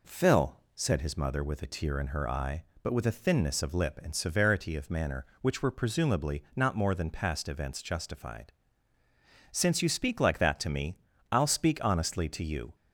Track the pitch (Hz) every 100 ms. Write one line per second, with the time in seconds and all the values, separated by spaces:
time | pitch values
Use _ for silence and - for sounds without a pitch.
0 | - - 180 110 67 - _ - - 73
1 | 78 80 69 71 71 76 - - 78 69
2 | 67 73 62 67 67 76 - - 123 120
3 | 117 - - 160 76 - 76 87 76 -
4 | 78 - 92 90 104 98 - 76 - 82
5 | 76 67 - _ 131 - 135 - 117 135
6 | 160 117 73 71 - - 131 107 101 90
7 | 80 - 90 78 - 69 69 - - 82
8 | - 76 65 57 57 _ _ _ _ _
9 | _ _ _ - _ - 180 170 165 -
10 | 254 240 113 80 80 76 82 71 73 -
11 | _ _ _ 120 147 - 160 151 110 87
12 | 82 - 80 - 80 73 58 - _